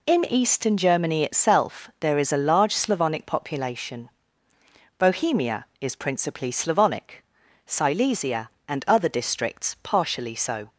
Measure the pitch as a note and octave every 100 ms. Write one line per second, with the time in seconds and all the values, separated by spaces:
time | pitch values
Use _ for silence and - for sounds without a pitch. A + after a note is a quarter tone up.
0 | - F4 - B3 A#3+ - A3 G3+ F3+ F3
1 | E3 D#3+ D3 - - F3 A#2 - - _
2 | D#3 D3 C#3+ C#3+ C#3+ E3+ G#3+ - - F#3
3 | E3 D#3 - - - C#3+ C3 B2 - A#2+
4 | A#2+ _ _ _ _ _ _ _ _ _
5 | F#3 F#3 E4 A#3+ A#2+ A2 - _ C3+ -
6 | C#3+ C3 - - B2+ - E3 D#3+ G#3 -
7 | _ - _ _ _ _ - - D3 E3+
8 | C4+ A#3 C3+ A2+ A2 _ - C#3 - A3
9 | E3+ - - - A#2 - - - - G3
10 | E3 - A#2+ A2+ - A2 G#2+